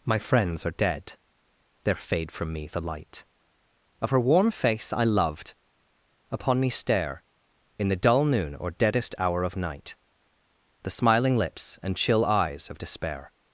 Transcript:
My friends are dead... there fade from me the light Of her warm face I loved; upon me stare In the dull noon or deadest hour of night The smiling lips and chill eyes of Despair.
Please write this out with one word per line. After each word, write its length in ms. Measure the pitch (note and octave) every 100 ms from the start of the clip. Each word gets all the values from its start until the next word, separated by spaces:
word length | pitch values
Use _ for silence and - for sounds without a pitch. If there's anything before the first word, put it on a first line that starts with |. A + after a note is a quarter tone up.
My 140 | - A2
friends 480 | - B2 F#2+ E2
are 60 | E2+
dead... 420 | - G2 D2 - - _ _ _ _ _ _
there 120 | -
fade 360 | F#2 - F2 D#2+
from 200 | - E2
me 160 | D#2+ D2+
the 140 | F2
light 420 | E2 D2+ - - - _ _ _ _ _ _ _
Of 80 | A2+
her 100 | C3
warm 300 | A#2+ E3 A3
face 420 | - B2 A2 -
I 120 | -
loved; 500 | A#2 G#2 E2 D2+ - - _ _ _ _ _ _ _
upon 280 | B2+ - B2+
me 100 | C3
stare 540 | - - G#2 D2+ C#2 _ _ _ _ _ -
In 100 | G2
the 80 |
dull 300 | F#2 B2 B2+
noon 300 | D3+ B2 D2+
or 160 | C#2+ E2+
deadest 420 | E2 A2 B2 - -
hour 240 | F#2 F2
of 120 | F2+
night 400 | F#2 F2 C#2 - - _ _ _ _ _ _ _ _
The 60 | -
smiling 480 | - A#2 A2+ C3 B2
lips 400 | E2+ - - -
and 120 | F#2+
chill 300 | F#2 - A2
eyes 440 | A2 G#2 E2 D2 -
of 100 | D#2+
Despair. 540 | - - E2 C#2+ C#2 _ _